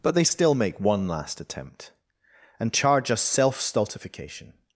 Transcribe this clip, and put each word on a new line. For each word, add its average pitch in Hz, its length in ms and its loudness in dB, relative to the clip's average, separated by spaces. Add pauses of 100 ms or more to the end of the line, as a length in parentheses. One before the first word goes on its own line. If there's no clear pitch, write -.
But 175 140 0
they 175 80 4
still 160 320 2
make 104 240 -2
one 101 280 2
last 80 320 -6
attempt, - 520 -14 (680)
and 113 140 -2
charge 139 380 2
us 110 100 2
self 131 380 2
stultification. - 960 -6 (220)